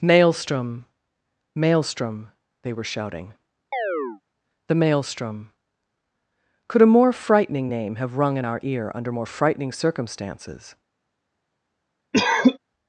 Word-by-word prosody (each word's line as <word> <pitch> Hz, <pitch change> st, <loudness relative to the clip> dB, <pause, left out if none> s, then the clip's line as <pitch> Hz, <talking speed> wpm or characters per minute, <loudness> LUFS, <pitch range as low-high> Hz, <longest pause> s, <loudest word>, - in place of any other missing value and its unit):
"Maelstrom! 160 Hz, -8 st, +3 dB, 0.7 s
Maelstrom!" 130 Hz, -9 st, -1 dB, 0.3 s
they 125 Hz, -3 st, -6 dB
were 115 Hz, 0 st, -8 dB
shouting. 105 Hz, -2 st, -8 dB, 1.3 s
The 160 Hz, -, +1 dB
Maelstrom! 125 Hz, -9 st, -1 dB, 1.2 s
Could 235 Hz, -, +2 dB
a 225 Hz, -, +11 dB
more 240 Hz, +3 st, +7 dB
frightening 195 Hz, -, +1 dB
name 115 Hz, -3 st, -5 dB
have 130 Hz, +1 st, -6 dB
rung 140 Hz, -1 st, +1 dB
in 130 Hz, -, -3 dB
our 115 Hz, 0 st, -4 dB
ear 125 Hz, -6 st, -4 dB
under 120 Hz, 0 st, -7 dB
more 115 Hz, -1 st, -5 dB
frightening 140 Hz, +1 st, -1 dB
circumstances? 120 Hz, -, -6 dB
130 Hz, 100 wpm, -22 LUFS, 115-160 Hz, 1.3 s, a